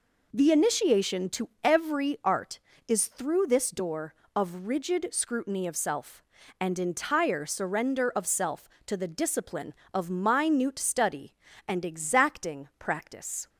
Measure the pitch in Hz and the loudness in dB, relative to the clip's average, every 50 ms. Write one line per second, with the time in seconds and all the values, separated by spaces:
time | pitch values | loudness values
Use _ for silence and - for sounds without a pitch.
0 | _ _ _ _ _ _ - 214 277 311 320 294 330 480 - - 440 330 233 196 | _ _ _ _ _ _ 0 4 6 6 8 6 6 4 4 2 4 4 4 4
1 | 196 - - 185 185 180 - - 226 - _ _ - 294 311 320 330 311 302 285 | 4 0 -2 -4 -4 -4 -4 -6 -8 -8 _ _ 4 4 4 4 4 0 -4 -2
2 | 277 285 294 - - 190 185 127 - _ - - _ _ _ _ _ - 226 214 | -2 -2 -4 0 0 0 0 0 -2 _ -16 -18 _ _ _ _ _ 0 0 0
3 | - - _ - 247 285 330 370 392 285 247 262 - - 175 - 185 170 156 156 | 0 -4 _ -8 -4 0 2 2 2 4 2 2 2 -2 -4 -4 -4 -4 -4 -6
4 | 156 160 _ _ _ _ _ 202 196 175 175 180 185 208 262 294 269 - 359 359 | -8 -10 _ _ _ _ _ -2 -2 -2 -4 -10 -4 -2 -2 -2 0 0 -2 -2
5 | 339 - - - - - 240 233 - - 196 190 185 175 160 - - 175 147 139 | -2 -2 -4 -4 -2 -2 -4 -4 -2 -2 -4 -2 -4 -4 -4 -4 -2 -2 -4 -4
6 | - - - - _ _ _ - - - - _ 185 185 185 180 180 175 170 - | -6 -12 -20 -20 _ _ _ -20 -20 -20 -6 _ -2 -2 0 0 -2 -2 -2 -4
7 | - - 294 311 349 294 185 147 147 - - - 196 180 196 214 240 262 269 254 | -4 0 2 2 2 2 0 -2 -4 -6 -4 -4 -4 -2 -2 -2 0 0 0 0
8 | 254 247 - 208 180 - - - 190 160 139 - - _ _ _ _ - 214 180 | -2 0 -2 -2 -2 -2 0 0 0 -2 -4 -6 -12 _ _ _ _ -6 -4 -4
9 | 185 175 160 - 320 - - 233 - - - 156 - - - _ - _ - 190 | -4 -6 -2 -2 -2 -2 -2 -4 -4 -4 -8 -8 -8 -10 -14 _ -20 _ -4 -4
10 | 175 170 185 180 196 214 240 277 302 320 311 269 254 277 262 - - - - 254 | -2 -2 -4 0 2 2 4 4 4 4 4 4 2 0 -2 -4 -4 -2 2 2
11 | 233 190 - 139 135 131 _ _ _ - - - _ - 190 180 165 170 160 160 | 2 0 0 -4 -14 -16 _ _ _ -20 -20 -14 _ -4 -4 -2 -4 -4 -8 -8
12 | 160 156 240 254 269 302 - - - 170 147 139 143 - _ _ - - 160 - | -4 2 4 4 4 4 0 -4 -8 -8 -8 -8 -12 -16 _ _ -4 -4 -4 -4
13 | - - - 104 - - - - - _ _ | -6 -14 -18 -14 -12 -10 -10 -10 -10 _ _